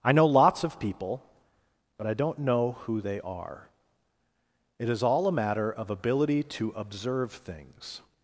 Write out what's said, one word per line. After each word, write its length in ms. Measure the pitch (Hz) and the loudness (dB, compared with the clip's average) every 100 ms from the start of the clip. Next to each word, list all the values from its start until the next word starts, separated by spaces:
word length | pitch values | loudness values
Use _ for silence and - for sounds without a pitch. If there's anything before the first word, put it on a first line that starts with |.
I 80 | 123 | 4
know 120 | 147 | 6
lots 380 | 160 139 160 - | 8 8 8 4
of 180 | 165 - | -6 -4
people, 420 | 104 - 95 127 - _ _ _ _ _ _ - | -8 -6 -6 -8 -10 _ _ _ _ _ _ -8
but 100 | 107 | -4
I 60 | |
don't 260 | 110 151 - | 0 -2 -2
know 380 | 135 120 120 123 | 0 2 2 -2
who 180 | - 110 | -4 -4
they 180 | 101 101 | -2 -6
are. 480 | 92 90 82 - - _ _ _ _ _ _ _ _ _ _ _ | -8 -10 -12 -14 -18 _ _ _ _ _ _ _ _ _ _ _
It 100 | 117 | -2
is 160 | 113 | 0
all 240 | 120 139 196 | 2 2 2
a 40 | |
matter 380 | 165 107 107 110 | 0 0 0 -2
of 200 | 110 104 | -4 -8
ability 540 | 98 117 135 147 147 | -4 -2 0 2 0
to 280 | 147 - 110 107 | -2 -6 -6 -6
observe 560 | 104 101 117 131 120 | -10 -8 -4 -4 -4
things. 680 | - - 80 67 - - - _ _ | -8 -14 -14 -16 -18 -16 -16 _ _